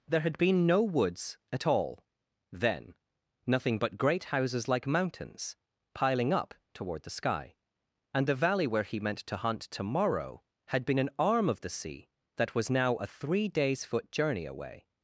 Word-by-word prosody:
There 160 -1 +3
had 160 -2 -1
been 180 0 +5
no 180 +5 +6
woods 145 - 0
at - - -4
all, - - +1 0.5
then; - - -1 0.5
nothing 125 -2 +2
but - - -2
great 155 +7 +2
houses 130 -4 -1
like 125 0 +1
mountains, 170 +4 -2 0.4
piling 130 -2 +2
up - - 0 0.2
toward - - -7
the - - -8
sky, - - -2 0.6
and 135 +1 +2
the 140 -3 +1
valley 175 -1 +4
where 110 -3 +1
he 110 - -5
meant 105 0 -3
to 105 - -6
hunt 115 +2 -2
tomorrow - - -2 0.2
had 130 -2 0
been 135 -1 +2
an 135 +1 +2
arm 220 -3 +4
of - - -2
the 90 - -7
sea 80 -5 -8 0.3
that - - 0
was 115 -3 0
now 130 -1 +3
a 100 -3 -5
three 185 - -1
days' 140 -7 +1
foot 115 - -3
journey 150 - 0
away. 65 -1 -12
135 Hz, 175 wpm, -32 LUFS, 115-165 Hz, 0.6 s, no